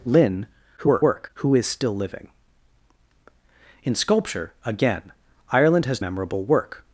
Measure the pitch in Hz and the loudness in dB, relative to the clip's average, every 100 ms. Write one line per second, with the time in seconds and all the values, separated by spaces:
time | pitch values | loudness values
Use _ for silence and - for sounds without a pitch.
0 | 127 147 117 92 110 _ _ - 139 123 | 4 4 4 0 -8 _ _ -4 0 2
1 | 151 - - - 143 131 - - 127 98 | 2 0 -10 -6 0 2 0 -4 -4 -4
2 | 95 - - _ _ _ _ _ _ _ | -6 -10 -18 _ _ _ _ _ _ _
3 | _ _ _ _ _ _ - _ - 113 | _ _ _ _ _ _ -20 _ -6 -4
4 | - 214 208 92 85 _ - 107 131 87 | 2 0 0 -8 -10 _ -8 -2 -2 -2
5 | - _ _ _ _ 127 156 175 135 131 | -10 _ _ _ _ 4 4 2 0 -4
6 | 92 92 92 98 101 147 - - _ | -6 -6 -6 -6 0 0 0 -18 _